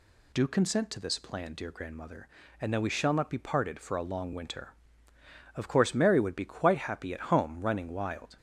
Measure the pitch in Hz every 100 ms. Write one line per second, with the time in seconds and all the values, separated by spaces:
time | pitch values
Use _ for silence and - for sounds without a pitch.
0 | _ _ _ - 139 - 185 214 220 -
1 | 92 - - 95 85 80 85 80 82 80
2 | 80 87 - - - - 110 110 110 -
3 | 143 151 147 127 - 147 101 76 - 90
4 | 87 92 90 87 82 - - _ _ _
5 | _ _ - - - - - 139 117 120
6 | 185 170 98 92 95 - 165 180 - 107
7 | 92 87 - 170 80 82 104 104 85 90
8 | 98 80 - -